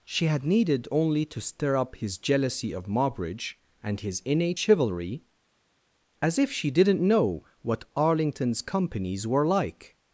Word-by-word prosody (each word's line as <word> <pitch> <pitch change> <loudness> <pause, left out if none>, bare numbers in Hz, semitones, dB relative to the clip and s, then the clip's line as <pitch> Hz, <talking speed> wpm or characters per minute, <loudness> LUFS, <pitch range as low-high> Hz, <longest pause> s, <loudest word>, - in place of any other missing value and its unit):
She 170 - -1
had 150 -4 +1
needed 160 - +2
only 155 +1 +2
to 155 0 -10
stir 140 -2 -1
up 130 -1 -3
his 100 -5 -5
jealousy 130 -1 0
of 90 +2 -9
Marbridge 110 -6 -3 0.2
and 105 -1 -4
his 100 -3 -4
innate 170 - 0
chivalry... 110 - +2 1.0
As 160 +2 +1
if 275 -1 +3
she 155 - -1
didn't 185 +5 +5
know 180 - +3 0.2
what 115 0 -3
Arlington's 145 -6 +1
companies 110 - -3
were 140 +6 +2
like! 190 -1 -1
140 Hz, 150 wpm, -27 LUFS, 110-165 Hz, 1.0 s, didn't